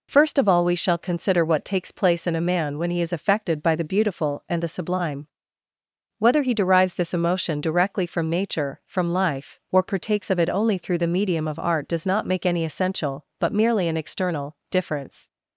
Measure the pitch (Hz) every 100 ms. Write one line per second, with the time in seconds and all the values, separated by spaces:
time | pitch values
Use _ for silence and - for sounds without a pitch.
0 | _ 277 311 - 202 175 175 175 - 175
1 | - 175 - 175 160 156 - 190 - -
2 | 185 175 180 165 170 180 151 147 175 175
3 | 170 160 - 208 - 156 170 160 160 190
4 | 208 - 151 143 _ 170 165 - 165 180
5 | 170 139 147 _ _ _ _ _ _ _
6 | _ _ 220 302 254 208 185 185 185 -
7 | 175 170 170 185 - 147 160 170 190 -
8 | 175 180 160 170 196 - 143 147 _ -
9 | 170 175 185 135 - - _ 185 - 190
10 | - 214 - 180 170 180 226 190 - 175
11 | 170 175 196 165 156 151 175 160 139 165
12 | 185 196 175 185 180 175 160 - 185 -
13 | 147 139 _ _ 170 208 226 220 170 160
14 | - - 180 160 143 _ _ 185 - 147
15 | 139 - - _ _